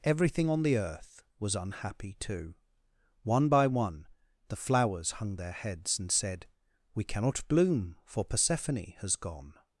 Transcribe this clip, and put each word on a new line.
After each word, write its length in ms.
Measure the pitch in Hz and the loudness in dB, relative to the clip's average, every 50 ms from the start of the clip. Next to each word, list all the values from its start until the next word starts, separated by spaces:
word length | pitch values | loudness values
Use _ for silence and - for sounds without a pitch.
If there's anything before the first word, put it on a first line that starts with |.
| - | 2
Everything 460 | 156 156 156 180 156 - - 165 160 | 2 2 4 2 2 2 2 2 2
on 140 | 156 160 156 | 2 2 2
the 160 | 151 131 110 | 2 2 2
earth 420 | 98 82 78 - - - - - _ _ _ _ | 0 -2 -6 -8 -14 -18 -20 -20 _ _ _ _
was 160 | 104 101 98 | -4 -2 -2
unhappy, 600 | 98 90 98 98 - - 104 - _ 107 101 98 _ | -2 -4 -6 -8 -6 -8 -8 -8 _ -12 -12 -8 _
too. 360 | - - 104 85 80 82 85 _ _ _ _ _ _ _ _ _ _ _ _ _ _ | -6 -6 -6 -6 -6 -10 -14 _ _ _ _ _ _ _ _ _ _ _ _ _ _
One 260 | 113 113 131 147 151 | 2 4 4 6 6
by 180 | 147 139 139 | 6 6 6
one 400 | 135 131 123 113 95 80 73 76 - - _ _ _ _ _ _ | 4 2 2 0 -2 -4 -8 -16 -18 -20 _ _ _ _ _ _
the 80 | _ 107 | _ -10
flowers 680 | - - - 131 127 123 107 95 85 85 - - - | -8 0 2 4 4 4 2 0 -2 -4 -6 -6 -4
hung 140 | 110 101 98 | -6 -6 -6
their 160 | 90 90 87 | -6 -8 -10
heads 480 | 87 - - 110 92 80 87 - - - | -10 -8 -6 -8 -8 -6 -2 -4 -2 -2
and 120 | 95 87 | -2 0
said, 360 | - - - 98 92 87 - - _ _ _ _ _ _ _ _ _ | 0 0 0 -2 -6 -8 -12 -20 _ _ _ _ _ _ _ _ _
"We 80 | 110 104 | -6 -2
cannot 440 | - - 104 107 135 - - - | -2 -2 0 0 0 0 -2 -2
bloom, 500 | - 147 160 180 185 165 117 92 85 80 _ _ | 2 4 4 4 4 2 0 -2 -4 -10 _ _
for 220 | - - 117 95 | -6 -4 -4 -2
Persephone 680 | - - - - - 170 156 - - 143 110 82 - - | 0 0 2 2 2 2 0 0 -4 -4 -4 -6 -10 -12
has 180 | - - 95 - | -10 -4 -4 -4
gone." 460 | - - 87 82 71 69 73 73 - _ _ _ _ | -2 -4 -10 -10 -10 -14 -18 -20 -20 _ _ _ _